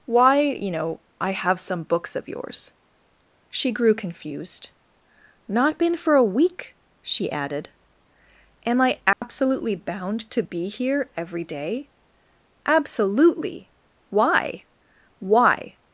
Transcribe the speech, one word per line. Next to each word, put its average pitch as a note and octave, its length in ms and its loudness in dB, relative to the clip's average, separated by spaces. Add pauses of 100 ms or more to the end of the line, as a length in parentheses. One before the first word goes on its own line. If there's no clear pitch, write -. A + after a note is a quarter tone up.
why B3+ 360 4
you C4+ 300 -2
know, D#3+ 300 -6 (180)
I F#3 120 -2
have F#3 280 0
some E3+ 240 -4
books E3+ 320 -2
of - 120 -6
yours.'' - 460 -10 (760)
She - 220 -2
grew A3 220 4
confused." D3+ 760 -8 (760)
Not B3+ 300 0
been E4+ 200 0
for D#4 180 2
a C4+ 80 6
week!" A#3 540 0 (240)
she - 300 -4
added." C#3+ 380 -6 (960)
Am A#3+ 140 0
I B3+ 260 0
absolutely A3+ 680 0
bound F#3 560 -8
to A3+ 120 -2
be F3 260 -6
here C4 480 -4
every E3+ 280 -6
day?"" E3 460 -8 (760)
Absolutely!"" D4 1040 2 (380)
Why?"" A3+ 560 0 (520)
Why, G3+ 600 2 (160)